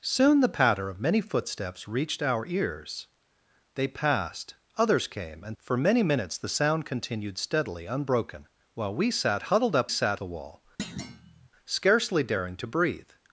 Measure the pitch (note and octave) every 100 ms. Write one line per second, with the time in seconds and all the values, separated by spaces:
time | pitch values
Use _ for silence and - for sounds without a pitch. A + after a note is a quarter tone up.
0 | - - C#4 D4 B3+ - B2+ G2 G2 F#2
1 | B2 G#3+ - B2+ - - F#2 - - A#2
2 | D#3 - C#3+ A#2 A2+ F3+ A#2+ D#2 D#2 -
3 | - _ _ _ _ _ _ - C3+ -
4 | D3+ A#2+ D#2+ - - - _ - A3+ D3
5 | - G#2 E2 D#2 G#2 A2 - B2 D#3+ A#3+
6 | F3+ C#3 F#2 - - - D3+ D#3+ D3+ B2
7 | - A2 G#2 F#2+ - D#3 C3+ E2+ E2+ C3
8 | C3+ B2 - D#2 D2 _ _ - G2+ A2
9 | A#3 - A2+ G2+ - G#3 A#3+ D3 - -
10 | A2 G2+ F#2 E2+ C#2+ - _ - - -
11 | - - - - - _ - - F#3 A3+
12 | - F3 A#2 G#2 F2+ F2+ A2+ D#3+ E3+ E2+
13 | - _ _